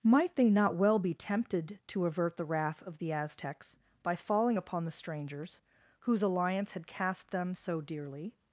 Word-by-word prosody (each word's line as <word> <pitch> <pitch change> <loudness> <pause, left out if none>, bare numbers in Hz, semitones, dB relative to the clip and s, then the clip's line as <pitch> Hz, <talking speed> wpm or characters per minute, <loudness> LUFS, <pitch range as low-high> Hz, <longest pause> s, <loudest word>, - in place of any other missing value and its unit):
Might 285 +10 +7
they 250 -4 +7
not 205 -4 +6
well 205 +4 +6
be 185 -4 0
tempted 200 -2 -2
to 185 -3 -1
avert 170 0 0
the 170 - -3
wrath 155 -1 -1
of 185 -5 -12
the 165 0 -4
Aztecs, 150 -3 -6 0.2
by 175 +4 0
falling 215 +5 +2
upon 180 -2 -3
the 165 - -5
strangers, 150 0 -8 0.4
whose 235 -4 +2
alliance 190 +1 +1
had 185 -4 -9
cast 185 0 -3
them 180 -1 -1
so 175 -3 -4
dearly? 150 - -9
180 Hz, 175 wpm, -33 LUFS, 160-205 Hz, 0.4 s, Might